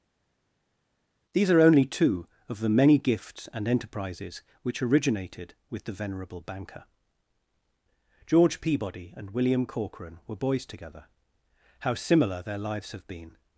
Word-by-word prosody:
These 185 +1 +2
are 165 -2 +7
only 160 -4 +8
two 90 -9 0 0.2
of 120 -3 -9
the 110 -1 -1
many 140 +6 +7
gifts 120 -8 -4
and 110 -1 -6
enterprises 100 -7 -5 0.2
which 125 - -5
originated 125 - -1
with - - -10
the - - -8
venerable 95 -3 -9
banker. 95 +2 -13 1.4
George 165 +1 +4
Peabody 100 - -4
and 100 -2 -14
William 125 +1 +1
Corcoran 85 -8 -9
were 110 - -10
boys 130 +4 -2
together; - - -16 0.8
how - - -1
similar 110 - +2
their 100 +3 -8
lives 105 0 -7
have 100 -5 -14
been. 85 -4 -15
110 Hz, 135 wpm, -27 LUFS, 95-130 Hz, 1.4 s, only